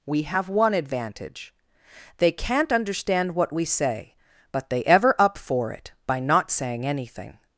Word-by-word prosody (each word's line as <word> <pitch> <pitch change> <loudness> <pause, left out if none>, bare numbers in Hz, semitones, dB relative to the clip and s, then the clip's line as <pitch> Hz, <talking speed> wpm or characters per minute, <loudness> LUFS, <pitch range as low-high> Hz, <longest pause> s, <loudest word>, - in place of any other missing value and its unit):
We 150 +1 -1
have 185 +4 -3
one 215 +2 +3
advantage 130 - -6 0.6
they 170 -1 +4
can't 265 - -1
understand 195 -5 0
what 175 -3 0
we 165 +2 -2
say, - - -2 0.4
but 135 0 -5
they 125 -1 -2
ever 255 +8 +7
up 200 0 +4
for 125 -4 -3
it - - -16
by 130 0 -1
not 155 +8 +2
saying 125 -2 -3
anything." 135 -4 -7
165 Hz, 160 wpm, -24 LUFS, 130-195 Hz, 0.6 s, ever